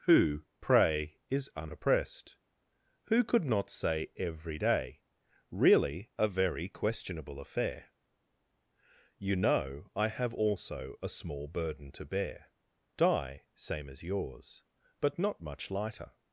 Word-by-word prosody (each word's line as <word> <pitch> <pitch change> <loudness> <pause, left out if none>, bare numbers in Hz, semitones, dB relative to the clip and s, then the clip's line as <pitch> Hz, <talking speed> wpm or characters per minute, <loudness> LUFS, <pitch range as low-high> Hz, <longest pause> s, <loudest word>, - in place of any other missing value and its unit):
Who, 75 - +6 0.2
pray, 75 -1 +4
is 135 0 0
unoppressed? - - -1 0.7
Who 235 +2 +4
could 235 -5 +3
not 105 -7 +1
say 80 -1 -1
every 80 -3 -4
day: - - +1 0.5
'Really 85 +8 +5
a 110 - +4
very 95 -2 0
questionable 80 -11 -3
affair.' 70 - -3 1.3
You 100 0 0
know, 70 -6 +1
I 105 +2 +3
have 115 +2 -2
also 105 -4 -1
a - - -2
small 70 0 -6
burden 75 -4 -4
to - - -9
bear, - - -4 0.4
die 70 +1 +2
same 75 -2 -4
as 65 +3 -12
yours, 90 -7 -5 0.4
but 145 +2 +1
not 205 +3 0
much 75 +3 -8
lighter. 105 +3 -4
90 Hz, 120 wpm, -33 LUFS, 75-110 Hz, 1.3 s, Who